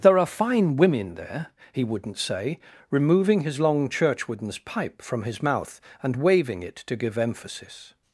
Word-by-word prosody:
"There 190 -1 +9
are 180 - +5
fine 210 - +1
women 135 - +4
there," 145 - -9 0.3
he 130 - -1
wouldn't 110 -3 -5
say, - - -3 0.3
removing 180 +9 +4
his 150 -2 -4
long 150 -3 +3
churchwarden's 115 - -1
pipe - - -7
from 120 -3 -5
his 115 -2 -7
mouth - - -1 0.2
and 130 -2 -2
waving 145 - +3
it - - -12
to 125 - -3
give 115 -1 -4
emphasis. 115 0 -6
140 Hz, 160 wpm, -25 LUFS, 115-170 Hz, 0.3 s, There